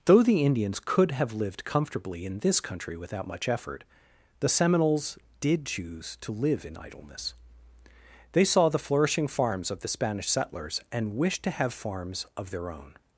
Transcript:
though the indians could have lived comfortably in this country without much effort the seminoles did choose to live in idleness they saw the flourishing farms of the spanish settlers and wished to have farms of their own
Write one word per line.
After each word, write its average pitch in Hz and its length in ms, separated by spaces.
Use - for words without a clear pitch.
though 214 180
the 220 200
indians 113 360
could - 320
have 127 220
lived 107 300
comfortably 95 640
in 95 140
this 185 200
country 85 380
without 92 300
much - 200
effort 92 360
the 139 100
seminoles 160 680
did 147 260
choose 85 560
to - 100
live 123 340
in 78 120
idleness 73 600
they 190 120
saw 175 240
the 151 100
flourishing 147 480
farms 104 440
of 98 100
the 110 60
spanish 104 420
settlers 76 520
and 107 240
wished 175 260
to 180 80
have 131 220
farms 92 540
of 92 140
their 87 200
own 71 240